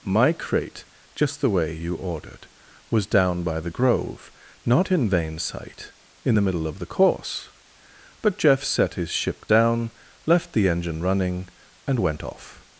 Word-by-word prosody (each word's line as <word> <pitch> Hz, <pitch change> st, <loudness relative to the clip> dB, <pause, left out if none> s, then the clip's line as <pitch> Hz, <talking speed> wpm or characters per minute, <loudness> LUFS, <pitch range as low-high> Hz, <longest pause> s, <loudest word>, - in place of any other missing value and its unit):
My 115 Hz, -, +4 dB
crate, -, -, -4 dB, 0.3 s
just 145 Hz, 0 st, -1 dB
the 135 Hz, -, +3 dB
way 85 Hz, -5 st, 0 dB
you 85 Hz, +2 st, -4 dB
ordered, 85 Hz, -3 st, -8 dB, 0.4 s
was 110 Hz, -3 st, +2 dB
down 95 Hz, -4 st, +2 dB
by 80 Hz, -2 st, -2 dB
the 85 Hz, +2 st, -5 dB
grove, 120 Hz, +8 st, -1 dB, 0.3 s
not 170 Hz, +12 st, +3 dB
in 145 Hz, -, +2 dB
vain 80 Hz, -4 st, 0 dB
sight 85 Hz, -, -6 dB, 0.3 s
in 110 Hz, -, +3 dB
the 105 Hz, -, +4 dB
middle 85 Hz, -5 st, 0 dB
of 75 Hz, -, -7 dB
the -, -, -7 dB
course. -, -, +1 dB, 0.7 s
But 210 Hz, -4 st, +1 dB
Jeff 135 Hz, -3 st, +4 dB
set -, -, +2 dB
his -, -, -4 dB
ship -, -, -2 dB
down, 115 Hz, +1 st, +3 dB, 0.3 s
left 170 Hz, +1 st, +3 dB
the 100 Hz, -3 st, +3 dB
engine 85 Hz, -2 st, -2 dB
running, 90 Hz, -1 st, -1 dB, 0.4 s
and 130 Hz, -3 st, +1 dB
went 80 Hz, -4 st, -1 dB
off. -, -, -12 dB
95 Hz, 165 wpm, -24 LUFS, 85-125 Hz, 0.7 s, My